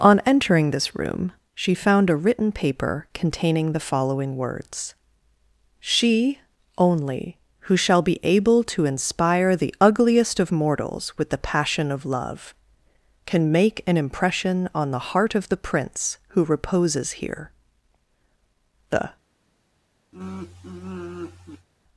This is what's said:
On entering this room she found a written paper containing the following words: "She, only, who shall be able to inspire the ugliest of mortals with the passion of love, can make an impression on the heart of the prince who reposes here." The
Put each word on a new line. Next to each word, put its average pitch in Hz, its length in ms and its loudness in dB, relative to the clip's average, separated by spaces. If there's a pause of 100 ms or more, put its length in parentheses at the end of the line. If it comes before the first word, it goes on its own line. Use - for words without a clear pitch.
On 202 240 8
entering 175 460 4
this 143 240 -4
room - 360 -4 (220)
she - 220 -2
found 202 340 4
a 165 60 2
written 214 360 0
paper 139 640 -4
containing 160 600 0
the 160 140 -6
following 135 480 -2
words: - 600 -8 (840)
"She, 240 600 2 (360)
only, 165 640 0 (280)
who 185 120 2
shall 180 240 4
be 170 220 0
able 214 400 4
to 175 220 -2
inspire 175 720 0
the 156 240 -4
ugliest 233 600 4
of 180 120 0
mortals 151 680 -2
with 151 100 -4
the 139 80 -2
passion 147 540 -2
of 139 120 -6
love, 135 520 -8 (720)
can 160 240 2
make 185 340 2
an 175 100 2
impression 180 800 -2
on 151 160 -2
the 127 240 -6
heart 208 220 0
of 196 140 -2
the 175 80 0
prince - 600 -6 (120)
who 170 160 2
reposes 156 680 -2 (100)
here." - 300 -10 (1400)
The - 220 -2 (2750)